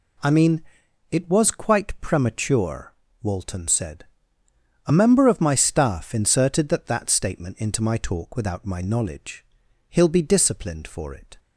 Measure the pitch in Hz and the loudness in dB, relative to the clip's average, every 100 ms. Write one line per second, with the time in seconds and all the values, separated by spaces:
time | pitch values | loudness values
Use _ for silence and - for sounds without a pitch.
0 | _ _ 143 156 165 160 - _ _ _ | _ _ 2 4 4 2 -6 _ _ _
1 | _ 165 175 196 220 - - 208 - - | _ -6 0 2 2 -2 0 0 0 -10
2 | - 156 120 - - 131 87 65 - _ | -2 0 0 -2 0 0 0 -6 -14 _
3 | _ _ 107 98 - 95 85 - 85 80 | _ _ -6 -6 -6 -10 -4 -4 -4 -12
4 | - _ _ _ _ _ _ _ - 156 | -20 _ _ _ _ _ _ _ 0 4
5 | 233 247 262 - 156 139 - - 131 87 | 6 6 4 4 0 2 0 2 0 -2
6 | - 113 104 - 131 - 147 165 - 117 | -6 -2 0 2 2 0 0 -4 -2 -6
7 | - - 98 95 90 - 107 104 110 113 | -2 -2 -2 -6 -12 -6 -6 -2 -2 -2
8 | - 87 82 - 104 87 101 87 92 117 | -4 -6 -6 -6 -6 -6 -8 -6 -4 -4
9 | 104 71 - - _ _ _ _ _ - | -4 -8 -16 -18 _ _ _ _ _ 2
10 | 175 175 151 196 - - 92 80 - - | 4 2 2 2 2 -2 -8 -10 -12 -10
11 | 76 67 - - _ | -10 -12 -20 -20 _